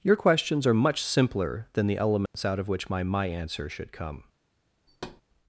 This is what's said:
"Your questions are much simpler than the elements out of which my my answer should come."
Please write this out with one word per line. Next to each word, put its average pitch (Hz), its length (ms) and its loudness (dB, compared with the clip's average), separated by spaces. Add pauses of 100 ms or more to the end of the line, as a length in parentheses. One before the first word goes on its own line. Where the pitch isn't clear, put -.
"Your 196 120 6
questions 156 520 2
are 123 80 6
much 135 300 2
simpler 104 680 0
than 104 140 2
the 101 100 0
elements 104 480 0
out 98 120 0
of 98 120 -4
which 92 200 -4
my 92 140 -2
my 98 220 -2
answer 85 440 -6
should - 220 -12
come." 76 320 -12 (1300)